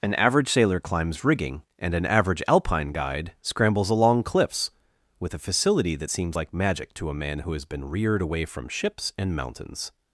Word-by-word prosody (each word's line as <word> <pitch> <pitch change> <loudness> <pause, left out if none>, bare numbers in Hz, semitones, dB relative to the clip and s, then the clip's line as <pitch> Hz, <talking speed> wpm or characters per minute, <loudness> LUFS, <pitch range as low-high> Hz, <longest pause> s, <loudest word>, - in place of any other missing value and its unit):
An 100 0 0
average 130 +4 +5
sailor 105 -8 +5
climbs 80 -2 -3
rigging, 70 +4 +1 0.2
and 90 -1 -3
an 85 +1 0
average 100 -5 +3
Alpine 75 -3 +3
guide 75 +3 -4
scrambles 105 -2 +2
along 115 +2 +5
cliffs, - - +1 0.5
with - - -6
a - - -9
facility 95 - +2
that - - -6
seems 85 -2 -2
like 80 -1 -4
magic 95 +2 -1
to 80 - -6
a 75 0 -6
man 75 0 -4
who 80 +1 -6
has 75 -3 -6
been 70 -1 -10
reared 105 +4 0
away 80 -2 -2
from - - -10
ships - - -3
and 95 -4 -3
mountains. 65 -4 -8
85 Hz, 190 wpm, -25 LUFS, 75-105 Hz, 0.5 s, average